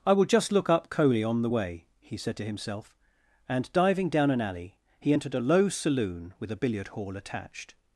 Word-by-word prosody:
"I 195 - +7
will 195 -1 +5
just 220 +1 +3
look 200 -2 +3
up 165 -1 +3
Coley 130 -9 +3
on 115 +1 0
the 120 - 0
way," 90 -8 -3
he - - -12
said - - -6
to 105 - -7
himself, 105 0 -8 0.5
and 125 -1 -2
diving 185 0 +3
down 145 -3 +3
an 125 -3 +1
alley, 95 -3 -7 0.2
he 145 - +3
entered 145 -2 +1
a 130 - 0
low 180 +10 +4
saloon 95 - -2
with 110 0 -9
a 110 - -5
billiard 105 -4 -3
hall 100 -3 -9
attached. 100 0 -11
120 Hz, 210 wpm, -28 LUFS, 100-160 Hz, 0.5 s, I